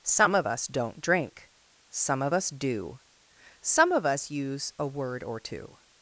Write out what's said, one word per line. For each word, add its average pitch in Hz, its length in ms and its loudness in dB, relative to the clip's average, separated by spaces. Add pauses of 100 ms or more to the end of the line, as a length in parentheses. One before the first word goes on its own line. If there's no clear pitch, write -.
Some 202 300 4
of 185 140 4
us 113 200 -2
don't 120 360 -2
drink, - 500 0 (380)
some 135 320 -2
of 143 120 2
us 185 200 0
do; 127 480 -4 (640)
Some 339 300 4
of 226 140 2
us 139 240 0
use 139 480 -4
a 147 80 -2
word 135 380 -6
or 113 160 -6
two. - 400 -12 (220)